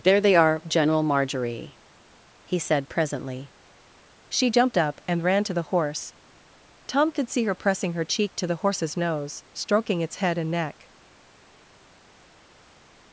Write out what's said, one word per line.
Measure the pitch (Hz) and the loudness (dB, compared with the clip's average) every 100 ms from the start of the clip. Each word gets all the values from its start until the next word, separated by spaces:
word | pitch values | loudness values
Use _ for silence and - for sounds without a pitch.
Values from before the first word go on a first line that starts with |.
"There | 180 202 | 4 4
they | 202 | 6
are | 180 160 156 165 | 6 6 2 0
General | 165 151 156 | 2 4 2
Marjorie," | 156 139 135 135 120 117 139 - - - - - - - - | 2 0 0 -2 -4 -6 -12 -18 -20 -20 -20 -20 -20 -20 -6
he | 180 | -6
said | - 147 139 | 0 -2 0
presently. | - 156 139 135 127 139 - - - - - - - - | -4 -2 -4 -8 -10 -12 -20 -20 -20 -20 -20 -20 -20 -8
She | - 247 | 0 2
jumped | 233 247 190 | 4 4 2
up | 156 - - | -2 -4 -4
and | 175 | 0
ran | 170 196 208 | 2 0 0
to | |
the | 170 160 | -4 0
horse. | 180 151 151 - - - - - - - - - | 0 0 -6 -12 -18 -20 -20 -20 -20 -20 -20 -4
Tom | 269 311 | 0 0
could | 302 247 | 0 -2
see | 247 | 0
her | 220 185 | -2 0
pressing | 202 190 180 | -2 0 -2
her | 170 160 | -2 -4
cheek | - 208 - | -2 -2 -2
to | 175 | -4
the | 170 | 0
horse's | 202 196 156 - | -2 -2 -4 -2
nose, | 170 151 147 - - | -2 -2 -6 -12 -16
stroking | - - 208 220 180 | -14 0 0 2 -2
its | 165 - | -2 -2
head | 185 170 | -2 0
and | 160 | -2
neck. | 170 151 - - - - - - _ - - - - - - - - - - - - - - _ - - | -2 -4 -8 -20 -20 -20 -20 -20 _ -20 -20 -20 -20 -20 -20 -20 -20 -20 -20 -20 -20 -20 -20 _ -20 -20